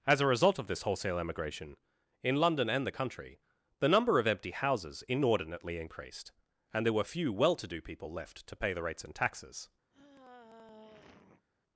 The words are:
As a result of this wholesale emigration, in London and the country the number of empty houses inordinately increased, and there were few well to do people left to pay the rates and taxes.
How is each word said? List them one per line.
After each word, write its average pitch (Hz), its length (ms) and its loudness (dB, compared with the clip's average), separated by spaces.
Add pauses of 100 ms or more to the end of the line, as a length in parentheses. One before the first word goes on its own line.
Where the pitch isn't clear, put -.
As 139 140 6
a 143 60 4
result 139 320 6
of 120 100 -6
this 90 140 -2
wholesale 92 380 -2
emigration, 80 580 -6 (460)
in 127 140 2
London 147 320 2
and 127 160 0
the 104 60 -2
country 69 480 -8 (400)
the 139 100 4
number 208 300 6
of 110 80 4
empty 98 240 0
houses 95 560 -4
inordinately 87 720 0
increased, 76 520 -12 (400)
and 110 140 -2
there 113 80 4
were 107 100 2
few 151 300 -2
well 143 220 4
to - 100 -10
do 82 160 -10
people 80 300 -10
left 82 340 -12
to - 100 -16
pay 101 180 -2
the 85 100 -4
rates 82 200 -6
and - 120 -14
taxes. - 560 -6 (2000)